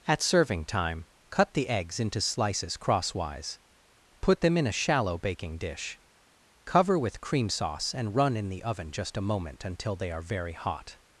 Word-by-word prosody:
At 155 -1 +4
serving 155 - +4
time 80 -1 -2 0.2
cut 195 +1 +4
the 135 -5 0
eggs 95 -5 -1
into 110 -1 -1
slices 95 -2 +1
crosswise, - - -1 0.6
put 190 -1 +4
them 170 0 +5
in 165 - +3
a 105 -7 0
shallow 85 -2 +3
baking 85 -3 -5
dish, - - -6 0.7
cover 185 +2 +5
with 170 - -2
cream 130 -9 0
sauce - - -1
and 110 -5 -4
run 140 -2 +4
in 105 -2 -3
the 95 -1 -8
oven 105 -9 -5
just - - -5
a 100 -1 -2
moment 85 -10 -4
until 100 +2 -5
they 90 -1 -5
are 80 0 -6
very 85 0 -4
hot. 80 - -6
100 Hz, 175 wpm, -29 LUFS, 85-135 Hz, 0.7 s, them